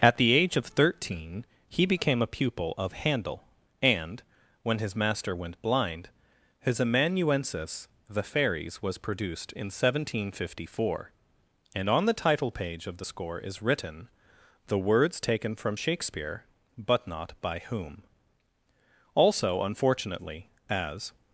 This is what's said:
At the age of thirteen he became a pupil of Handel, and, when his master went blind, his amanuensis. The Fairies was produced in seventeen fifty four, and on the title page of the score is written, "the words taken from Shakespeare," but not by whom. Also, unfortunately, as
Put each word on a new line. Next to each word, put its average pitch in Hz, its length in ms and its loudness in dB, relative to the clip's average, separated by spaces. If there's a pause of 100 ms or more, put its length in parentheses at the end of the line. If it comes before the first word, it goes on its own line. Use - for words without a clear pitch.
At 117 160 10
the 117 160 6
age 170 240 4
of 123 80 2
thirteen 92 800 0 (240)
he 180 160 4
became 175 360 2
a 113 120 0
pupil 92 440 -2
of 95 160 -2
Handel, 110 500 -2 (380)
and, 101 420 2 (400)
when 110 160 2
his 101 160 -2
master 107 400 0
went 87 260 -8
blind, 110 480 0 (500)
his 127 220 0
amanuensis. 139 1040 0 (240)
The 104 120 0
Fairies 85 580 -2
was 95 160 -2
produced 95 560 -6
in 101 160 -8
seventeen 123 600 0
fifty - 400 -8
four, 104 400 -2 (640)
and 98 160 -2
on 160 160 4
the 233 80 2
title 147 360 2
page 85 360 -6
of 87 100 -8
the 92 80 -10
score 85 360 -8
is 95 220 -8
written, 107 460 -2 (600)
"the 101 120 2
words 110 400 4
taken 110 380 -2
from 107 180 -4
Shakespeare," 90 720 -4 (320)
but 120 300 0
not 82 340 -8
by 101 200 -2
whom. 98 420 -8 (1120)
Also, 110 480 4
unfortunately, 98 880 -2 (180)
as 90 440 -4 (220)